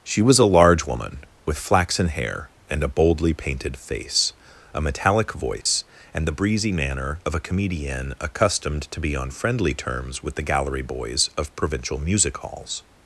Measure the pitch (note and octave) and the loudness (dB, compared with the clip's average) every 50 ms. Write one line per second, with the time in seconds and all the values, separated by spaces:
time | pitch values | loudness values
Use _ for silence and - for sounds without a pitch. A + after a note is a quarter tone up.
0 | _ - - G#2+ G#2+ B2+ C3+ - A#2 G2+ F#2 E2+ E2+ F2 F2 D#2+ - C#2 B1 A#1 | _ -2 0 4 6 8 8 8 8 8 8 8 10 8 8 6 2 -4 -6 -6
1 | G#1 G1+ - C2+ - - - _ _ - D2 - - - G#2 F#2 F2 - - - | -6 -10 -10 -14 -18 -20 -20 _ _ -6 -6 -6 0 2 2 2 4 2 0 0
2 | F#2 E2+ D#2 D#2+ B1 G#1+ G1+ G1+ - - _ _ _ - - D2+ D2+ C2+ - - | 0 0 0 -4 -6 -6 -8 -8 -12 -14 _ _ _ -6 -4 -2 -2 -2 2 4
3 | D#2+ E2 E2 D#2 F2 E2 D#2 - - D2 C2+ C2 - C#2 C2 - - - A#1+ A1 | 4 4 4 4 2 0 0 -2 -4 -6 -6 -4 -6 -8 -10 -10 -10 -10 -10 -10
4 | - - - - - - - _ - - - - - - - D2 D2+ D2+ - - | -8 -4 -2 -2 -2 -2 -6 _ -20 -20 -20 -20 -20 -10 -6 -2 -2 -2 -2 2
5 | - G2 G2+ A2 G#2+ - - E2 - A#1 G1+ - - - - - - _ - - | 2 4 4 4 2 0 -4 -6 -4 -4 -4 -2 -2 -2 -2 -2 -4 _ -20 -20
6 | - - - D#2 D#2+ E2 D2+ D2+ G2 G#2 A2 G#2+ G#2+ A2 F#2 E2 C#2+ C2+ C2+ C2+ | -20 -10 -4 -2 -2 -2 0 0 0 0 2 0 0 0 0 0 -2 -2 -2 -4
7 | C2 C#2 D2 F2 _ - D#2+ F2 - - F2+ F#2 G2+ F#2+ F2+ D#2 C#2+ C#2 C2 B1+ | -4 -6 -6 -6 _ -4 -4 -4 -4 -2 -2 0 0 -2 -2 -4 -6 -6 -6 -6
8 | C2 C2+ B1+ _ - - - - A2+ G2+ - - - D2+ D2+ D2 - - - - | -6 -8 -8 _ -10 -8 2 2 2 2 2 0 -4 -4 -4 -4 -6 -8 -8 -4
9 | D#2 D#2 C#2+ C2+ C2 C2 B1+ - - A2+ B2 A#2+ F#2+ D#2 C2 - - - B1+ B1+ | -4 -2 -2 -2 -4 -6 -6 -4 -2 -2 0 0 0 0 0 -2 -6 -6 -6 -6
10 | B1+ B1+ C2 - - D2 - - D2 D2 D2 C#2 C#2 C#2 C2+ C2 C2 B1 B1+ B1+ | -8 -8 -10 -8 -8 -8 -6 -6 -4 0 0 0 0 -2 -4 -6 -6 -6 -6 -6
11 | B1 A1+ B1 - - - - - D#2 - _ - - D#2 C#2 B1 B1 - C2 C2+ | -6 -4 0 0 0 0 0 -6 -6 -6 _ -4 -2 -2 -2 -4 -4 -6 -6 -4
12 | D2 E2 G#2 G#2+ - D2 - - - - - - - - - - - _ _ _ | -2 0 2 2 2 2 0 -6 -12 -12 -12 -12 -12 -10 -12 -12 -12 _ _ _
13 | _ | _